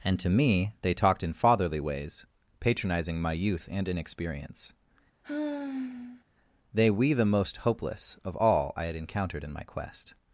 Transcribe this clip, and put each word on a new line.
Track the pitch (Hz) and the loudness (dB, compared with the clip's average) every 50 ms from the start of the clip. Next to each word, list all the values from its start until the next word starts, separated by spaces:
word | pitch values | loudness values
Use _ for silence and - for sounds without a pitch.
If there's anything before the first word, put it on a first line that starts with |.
| - | 2
And | 92 92 87 | 2 0 2
to | - 87 | 2 4
me | 92 120 151 135 101 90 92 104 - _ | 4 4 6 4 4 4 2 0 -4 _
they | - 92 87 | 0 0 2
talked | - - 95 92 - - | 6 4 4 4 4 -2
in | 82 82 | -6 -2
fatherly | - - 120 120 98 92 82 78 76 | 4 6 6 6 6 4 0 0 -2
ways, | 71 76 71 71 71 - - - - _ _ _ _ _ _ _ | -2 -2 -4 -4 -6 -8 -8 -10 -10 _ _ _ _ _ _ _
patronizing | - 117 120 - - 95 87 85 80 85 82 82 | 0 2 2 2 0 0 0 0 0 0 -2 0
my | 82 82 80 | 0 0 0
youth | 82 92 104 95 80 - - | 0 0 0 -2 -2 -6 -6
and | 80 98 95 | -4 -4 -2
inexperience. | 90 90 85 80 - - - 85 82 73 71 - - - - - - - _ _ _ _ _ _ _ _ _ _ - 294 302 302 294 294 285 285 277 269 262 262 254 254 247 247 247 247 247 _ _ _ _ _ _ _ _ _ _ - | -2 -2 -4 -4 -6 -6 -6 -6 -4 -4 -6 -10 -10 -8 -8 -8 -10 -12 _ _ _ _ _ _ _ _ _ _ -8 -6 -4 -4 -4 -4 -6 -6 -6 -6 -6 -6 -6 -8 -12 -14 -14 -16 -20 _ _ _ _ _ _ _ _ _ _ 0
They | 107 113 110 | 4 4 4
we | 101 101 127 147 151 | 4 4 2 2 4
the | 120 110 | 2 2
most | 104 104 101 95 - - | 4 4 2 2 0 -4
hopeless | - - 120 113 - - 69 - - - - - - _ | -2 0 0 0 0 -4 -6 -6 -6 -8 -10 -10 -8 _
of | 92 85 | -10 -2
all | - 110 113 98 76 69 69 - | 2 4 4 4 4 2 -2 -4
I | - 82 | -6 -6
had | 85 80 | -6 -6
encountered | 80 80 - - 104 95 90 - 76 - | -8 -10 -6 -4 -4 -4 -4 -4 -8 -8
in | 76 73 | -8 -10
my | 71 - | -10 -12
quest. | - - - - - - - - - - _ _ _ | -10 -10 -10 -10 -10 -12 -16 -16 -16 -20 _ _ _